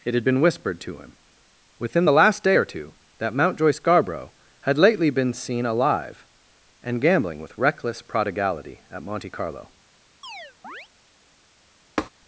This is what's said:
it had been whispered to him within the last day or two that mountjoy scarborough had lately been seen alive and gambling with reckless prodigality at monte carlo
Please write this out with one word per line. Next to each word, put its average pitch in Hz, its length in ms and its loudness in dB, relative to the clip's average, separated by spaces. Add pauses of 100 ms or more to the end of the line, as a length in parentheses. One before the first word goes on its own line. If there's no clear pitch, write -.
it 120 120 -4
had 120 80 0
been 127 180 2
whispered 110 400 0
to 85 160 -10
him 69 180 -20 (640)
within 170 300 2
the 151 80 6
last 180 300 6
day 190 140 4
or 120 100 4
two 76 280 -10 (260)
that 110 160 -4
mountjoy 156 360 2
scarborough 117 640 0 (300)
had 139 160 0
lately 175 320 4
been 127 240 0
seen 120 320 -4
alive 113 600 -2 (560)
and 120 200 -4
gambling 120 380 0
with 78 180 -14
reckless 120 440 -2
prodigality 92 800 -4 (100)
at 90 100 -12
monte 101 280 -8
carlo 78 440 -10 (2500)